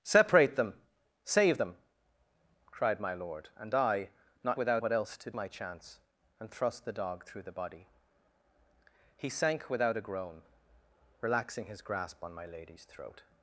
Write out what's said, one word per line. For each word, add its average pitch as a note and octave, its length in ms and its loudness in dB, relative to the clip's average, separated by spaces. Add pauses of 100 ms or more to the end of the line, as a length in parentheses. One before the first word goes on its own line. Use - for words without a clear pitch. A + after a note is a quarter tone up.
"'Separate F3+ 520 8
them! A2 200 2 (480)
save F#3 360 4
them!' F2+ 200 -2 (880)
cried A2 320 0
my F#2+ 140 -4
lord; F2 440 -8
and A2 160 -6
I, G#2+ 360 2 (340)
not B2 160 -2
without A#2 260 0
what A2+ 120 0
else A2 260 -2
to - 160 -12
my G#2 140 -6
chance F2+ 520 -12 (400)
and A2 100 -12
thrust - 360 -4
the A2+ 60 -6
dog F#2 340 -6
through - 160 -14
the F2+ 100 -14
body. F2 360 -10 (1300)
He C#3 140 -8
sank D#3 400 -2
without A#2 260 2
a G#2+ 60 -4
groan, F#2 400 -8 (800)
relaxing A#2 440 -2
his G2+ 160 -14
grasp F#2 420 -6
on E2+ 100 -10
my E2+ 120 -10
lady's E2 380 -14
throat. - 400 -16 (180)